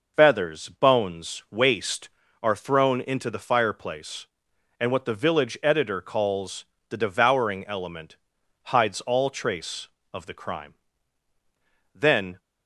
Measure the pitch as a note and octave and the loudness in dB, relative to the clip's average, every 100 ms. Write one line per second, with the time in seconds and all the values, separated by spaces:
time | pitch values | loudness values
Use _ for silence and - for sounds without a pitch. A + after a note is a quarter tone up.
0 | _ - D3+ G#2+ F2 D#2 - - C3+ B2+ | _ 6 8 6 -4 -8 -16 2 4 6
1 | F#2+ E2 D#2+ - _ G#2 C3 G2+ - - | 2 -8 -12 -14 _ 0 2 2 -4 -10
2 | - _ _ _ A2+ G2+ - C#3 C3+ B2+ | -12 _ _ _ -2 -2 0 2 4 0
3 | B2+ C3 A#2+ G2+ - A#2+ A2+ - F#2+ D#2 | -4 -6 -6 -8 0 2 2 -2 -10 -10
4 | - - - _ _ _ _ _ A#2+ C3 | -12 -14 -16 _ _ _ _ _ -2 -2
5 | - G#2 D#3 D#3+ B2 - D3+ D#3 A2 F#2 | -2 -2 2 2 0 -2 0 0 0 -4
6 | - A2 G#2 G2 F#2 - - _ _ G#2+ | -4 -2 -2 -2 -8 -14 -18 _ _ -4
7 | G#2+ F#2 A#2+ C3+ A2 F#2+ F#2+ G2+ F2+ E2+ | -4 2 4 4 0 -4 -8 -8 -8 -10
8 | D#2+ - _ _ _ _ - B2 A2 F#2+ | -16 -20 _ _ _ _ 0 2 2 -2
9 | - B2 C3+ - B2+ F2 - - - _ | -2 0 0 -2 -4 -4 -8 -12 -14 _
10 | _ F#2+ E2+ F#2 - E2+ D2 _ _ _ | _ -14 -14 -12 -10 -10 -12 _ _ _
11 | _ _ _ _ _ _ _ _ _ F#2+ | _ _ _ _ _ _ _ _ _ _
12 | D3 B2 F#2 F2+ _ _ | 2 2 -2 -12 _ _